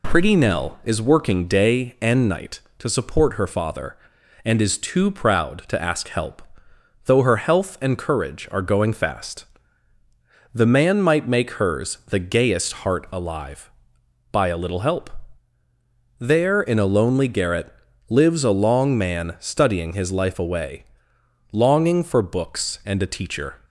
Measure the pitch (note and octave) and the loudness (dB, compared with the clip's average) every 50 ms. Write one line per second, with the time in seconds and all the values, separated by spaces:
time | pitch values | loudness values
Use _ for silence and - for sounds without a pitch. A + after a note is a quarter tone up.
0 | - - - E3+ F3 G#3 G#3+ F3 C3+ G#2 F2 D2 C2 D#2 - - - - A2 G#2+ | 2 4 4 4 6 6 4 4 4 4 2 0 -4 -6 -10 -10 -4 -4 -4 -2
1 | A2 B2+ D#3 D#3 - - G2 F2+ F2 F2 G2 G2 G2+ A2+ A#2+ B2+ B2+ B2 - _ | 2 4 2 4 4 0 0 0 0 0 2 2 4 4 2 0 -4 -8 -8 _
2 | A2+ A#2 B2 C3 B2 G#2 F2 - - - - - _ _ _ _ - A#2+ - C3 | -2 0 2 2 2 0 -2 -4 -8 -14 -16 -18 _ _ _ _ -8 -4 -4 -4
3 | A#2+ - - D#3 D#3 C3 - - G2+ - - F#2 E2 D#2 D2 C2+ C2 - - _ | -4 0 2 2 2 2 2 -2 -4 -4 -2 -4 -4 -4 -6 -8 -10 -12 -14 _
4 | _ _ _ _ _ _ _ - - A2 A#2 A2 G#2+ F#2+ - - - - - F3+ | _ _ _ _ _ _ _ -8 -2 0 2 2 2 2 0 -4 -6 -2 0 2
5 | F#3+ G#3 G3 - - A2+ G2 F2 E2 - - - - - - - E2 F2 E2+ - | 0 0 -2 0 0 2 2 2 0 -4 -8 -14 -8 -6 -6 -4 -2 -4 -4 -4
6 | - - - F2 D#2 C#2+ - - - - - - _ - - _ _ _ _ _ | -8 -6 -6 -6 -6 -6 -10 -16 -20 -20 -20 -20 _ -20 -20 _ _ _ _ _
7 | - - C3 C3+ B2 B2+ A#2 G#2+ - - D#3+ F#3 G3 - - - C3 C3 B2+ - | 2 4 4 4 6 4 2 0 2 2 2 2 0 -2 -8 -6 -2 -2 -2 -2
8 | - - D3 A2+ E2 C#2 D2 - - - - G2 F#2 F2 G#2 G2+ G#2+ A2 A2 - | -2 -2 -2 -2 -2 -4 -8 -12 -14 -6 -4 -4 0 0 2 2 2 0 0 -2
9 | - D#2 C2 - - - - - - _ - _ _ _ _ _ _ _ _ _ | -4 -4 -4 -8 -14 -14 -16 -16 -18 _ -20 _ _ _ _ _ _ _ _ _
10 | _ _ _ _ _ _ _ _ _ _ - A#2+ A2+ A#2 B2 C3+ D3+ F3+ G3 G#3 | _ _ _ _ _ _ _ _ _ _ 0 2 4 4 6 4 4 4 2 2
11 | F#3+ E3+ D#3 D#3 A#2 A#2 B2 A#2+ B2 - - - G#2+ F2+ D#2 B1+ - - - - | 4 4 2 2 2 0 0 0 0 -2 -4 -2 -2 -2 -2 -4 -6 -10 -12 -14
12 | _ - - G2 F2+ F#2 - A#2 B2 B2 F#2 F2 - - - - - G2 F#2 D#2+ | _ -4 -4 -4 -2 0 0 2 2 2 0 -2 -4 -6 -8 -6 -4 -2 -2 -2
13 | - - - F#2 F2 E2+ E2 D#2 C#2+ C2+ D2 - - _ _ _ _ _ _ _ | -6 -8 -10 -8 -8 -6 -8 -8 -10 -12 -14 -18 -20 _ _ _ _ _ _ _
14 | _ _ _ _ _ _ - G#2 F#2+ F2+ E2+ E2+ F2 E2+ F2 F2+ G#2 D3 F3+ D3+ | _ _ _ _ _ _ 0 0 0 0 -2 -4 -4 -4 -4 -2 -2 -2 -2 -2
15 | - - - - - - - - _ _ _ _ _ _ _ _ _ _ _ _ | -6 -10 -12 -12 -12 -14 -18 -20 _ _ _ _ _ _ _ _ _ _ _ _
16 | _ _ _ _ A#2+ A#2+ D3+ E3 F3 F#3+ G3 G#3 - - A#2 A2 G2+ F#2+ G2 G#2 | _ _ _ _ 0 2 2 2 2 2 0 0 0 0 2 2 2 4 4 4
17 | A2+ A#2+ B2+ C3+ C#3 B2+ A2 G#2 F2+ F2 E2+ E2+ - - - _ _ _ _ _ | 4 4 2 2 0 0 0 -2 0 0 -2 -4 -6 -8 -18 _ _ _ _ _
18 | _ - A2 C3 D#3 E3 E3 D#3+ C#3 A#2 G2+ G2 G2+ A2 A#2+ B2+ C3+ C#3+ C3 A2 | _ 0 2 4 4 4 2 2 0 0 2 2 2 2 2 2 2 2 0 0
19 | F#2+ F2+ F2 E2+ E2+ E2+ - - - - - - D3+ B2+ G#2 F2+ E2 D#2+ E2+ G2+ | 0 -2 -2 -4 -4 -6 -10 -10 -12 -8 0 0 2 2 2 -2 -4 -4 -4 -4
20 | F#2 F2+ F#2+ F#2+ F#2+ F#2+ - - F2 E2+ F2+ E2 D#2 C2+ C#2+ - - - - _ | -4 -2 -2 -2 -2 -2 -2 -4 -4 -4 -4 -4 -6 -8 -10 -16 -18 -20 -20 _
21 | _ _ _ _ _ _ _ _ _ _ - G#2 A#2 C3 C#3+ D#3 D#3+ E3+ F3 F3 | _ _ _ _ _ _ _ _ _ _ -2 0 2 4 4 4 4 2 2 0
22 | E3+ - - B2 G2+ F2 - F2+ E2 - - - - - - - - G2+ G2 F#2+ | -2 2 0 0 0 0 -4 -6 -6 -6 -8 -8 -8 -8 -8 -10 -6 -4 -2 -2
23 | F#2+ F#2 - - G2 E2 - - C#2+ C2+ - _ _ _ | -2 -4 -4 -10 -8 -8 -8 -8 -8 -10 -12 _ _ _